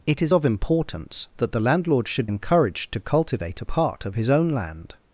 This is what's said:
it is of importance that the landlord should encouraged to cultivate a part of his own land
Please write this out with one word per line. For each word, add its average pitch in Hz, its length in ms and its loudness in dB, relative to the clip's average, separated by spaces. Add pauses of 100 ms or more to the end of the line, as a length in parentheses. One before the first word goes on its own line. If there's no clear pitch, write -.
it 151 160 0
is 160 100 4
of 170 140 4
importance - 800 -2 (100)
that 117 140 -2
the 120 80 -2
landlord 139 480 2
should 113 220 -2
encouraged 104 680 0
to 107 80 -4
cultivate 110 600 -2
a - 60 -6
part - 400 0
of 92 80 -6
his 113 160 0
own 165 180 4
land 82 460 -6 (200)